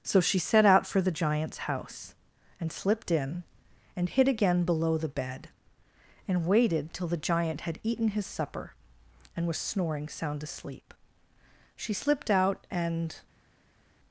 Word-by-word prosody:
So 195 - +4
she 185 +1 +3
set 215 +5 +5
out 195 -1 +8
for 195 - +2
the 185 0 +1
giant's 155 -1 -2
house, - - -6 0.5
and 165 -1 -3
slipped 210 +1 -1
in, 160 +2 -1 0.5
and 180 0 -1
hid 265 +5 +4
again 195 -8 +3
below 165 -2 +1
the 160 0 -3
bed, 130 -1 -6 0.8
and 180 -3 0
waited 170 -6 +3
till 180 - -4
the 170 +1 -1
giant 165 -1 -1
had 165 -1 -5
eaten 225 0 0
his 210 -2 -3
supper, - - -6 0.6
and 170 0 -2
was 165 - -1
snoring 155 -7 -2
sound 150 -2 -5
asleep. 150 - -10 0.8
She 215 - -4
slipped 290 +5 0
out, 190 -1 +2
and 165 -3 -3
175 Hz, 150 wpm, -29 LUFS, 160-195 Hz, 0.8 s, out